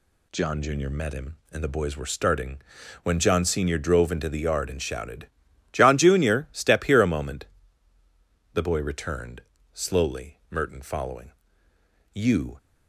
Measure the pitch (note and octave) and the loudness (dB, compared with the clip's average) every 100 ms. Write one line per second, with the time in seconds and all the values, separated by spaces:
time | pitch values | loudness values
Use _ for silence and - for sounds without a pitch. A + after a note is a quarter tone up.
0 | _ _ _ - E2 D2+ D2 D2 C#2 C#2+ | _ _ _ -6 -4 -4 -6 -6 -6 -6
1 | D#2 C2+ C2+ - _ D#2+ D#2 D2+ D2 C#2+ | -6 -8 -12 -16 _ -8 -6 -4 -6 -6
2 | B1+ - F#2+ D2 C2 C2+ _ - - - | -10 -2 0 0 -4 -12 _ -20 -20 -6
3 | F2 E2+ G2+ F2+ F2 - F#2 E2 C#2+ F2 | -2 2 4 4 2 0 0 0 4 4
4 | E2 E2 D2+ D2+ D#2+ D2+ B1+ - - A#1+ | 4 -2 -4 -4 -2 -2 -4 -8 -8 -8
5 | A1+ A#1 - _ _ _ _ - B2 C3+ | -10 -14 -18 _ _ _ _ 6 6 8
6 | E3+ G3 B2+ A#2 D#3 - - A2 - C3 | 6 6 4 2 -2 -4 2 2 6 4
7 | F#2+ D#2 C#2 C#2+ - _ _ _ _ _ | 6 0 -4 -10 -16 _ _ _ _ _
8 | _ _ _ _ _ E2+ E2 D#2+ D2 C#2+ | _ _ _ _ _ -4 -2 -2 -4 -8
9 | - C2 A#1+ B1 _ _ _ - - F#2 | -8 -8 -10 -18 _ _ _ -12 -2 0
10 | D#2+ B1+ C2+ _ _ D#2 D2+ C2+ - D2+ | 0 -2 -14 _ _ -6 -6 -8 -10 -8
11 | C2 B1 B1 _ _ _ _ _ _ _ | -6 -10 -16 _ _ _ _ _ _ _
12 | _ G2 A#2 G2+ B1+ B1 _ _ | _ -2 2 2 0 -12 _ _